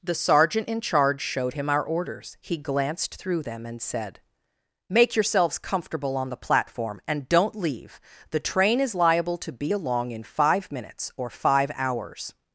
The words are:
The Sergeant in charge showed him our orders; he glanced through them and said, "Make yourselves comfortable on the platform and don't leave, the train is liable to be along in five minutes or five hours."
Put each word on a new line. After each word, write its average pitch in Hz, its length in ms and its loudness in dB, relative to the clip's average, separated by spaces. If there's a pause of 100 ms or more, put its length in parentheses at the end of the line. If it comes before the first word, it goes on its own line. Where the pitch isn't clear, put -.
The 170 120 -2
Sergeant 165 520 4
in 226 140 -4
charge 139 420 2
showed 127 320 -2
him 143 160 -4
our 147 160 2
orders; 156 560 -6
he - 160 -4
glanced 151 600 -4
through 175 260 -2
them 117 240 -8
and 117 160 -10
said, 110 380 -6 (680)
"Make 240 280 4
yourselves 196 420 2
comfortable 143 580 -4
on 131 140 -2
the 123 60 -6
platform 113 720 -2
and 147 220 -4
don't 175 260 4
leave, 151 460 -6 (300)
the 156 100 0
train 208 400 2
is 269 140 -2
liable 170 440 2
to - 140 -8
be 143 220 -2
along 123 400 -2
in 113 100 -8
five 156 500 2
minutes - 460 -10
or 123 140 -4
five 139 420 2
hours." 127 640 -6 (180)